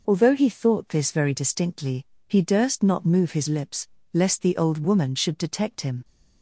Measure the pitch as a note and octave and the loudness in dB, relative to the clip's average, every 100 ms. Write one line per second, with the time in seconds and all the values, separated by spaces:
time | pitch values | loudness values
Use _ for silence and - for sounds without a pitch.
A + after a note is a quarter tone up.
0 | - F#3+ A#3 C#4 C4+ - A3+ A3 - D#3+ | 0 4 4 4 2 2 0 0 0 -2
1 | C#3 D#3 C#3+ C3+ C3+ - F3 - C3+ C3 | 0 0 0 0 -4 -2 -4 -4 -6 -6
2 | - - _ G3+ E3 G3+ C4 - G3 F3+ | -8 -20 _ 0 2 2 0 2 2 2
3 | F3 F3+ F3 D#3 C#3+ D3+ C3+ - - - | 2 2 0 -2 -4 -4 -6 -10 -14 -20
4 | _ E3+ F#3+ - F#3 F3 D#3+ D#3 D#3 G3+ | _ 0 0 0 -2 0 0 0 0 2
5 | C3+ C3 - D3+ E3 - G#3+ - C#3 B2+ | 0 -2 -4 -4 -6 -4 -6 -6 -8 -8
6 | - _ _ _ | -12 _ _ _